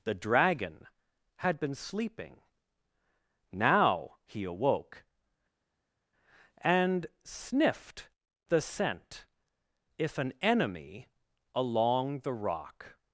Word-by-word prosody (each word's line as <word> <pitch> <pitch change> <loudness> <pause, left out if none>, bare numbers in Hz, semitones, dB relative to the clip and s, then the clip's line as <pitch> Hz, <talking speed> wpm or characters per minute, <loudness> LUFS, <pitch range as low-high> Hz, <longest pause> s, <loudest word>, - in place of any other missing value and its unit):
The 110 - -2
dragon 105 - +2 0.5
had 180 -4 0
been 140 -2 -3
sleeping, 220 - -7 1.1
now - - +4
he 105 - -8
awoke, 90 -2 -1 1.5
and 180 0 +3 0.2
sniffed 295 +5 -1 0.4
the - - +4
scent - - -5 0.7
if 160 -1 -3
an 130 -3 -2
enemy 180 - 0 0.4
along 125 +3 +1
the 135 0 -4
rock. 105 -4 -7
140 Hz, 80 wpm, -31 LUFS, 115-185 Hz, 1.5 s, now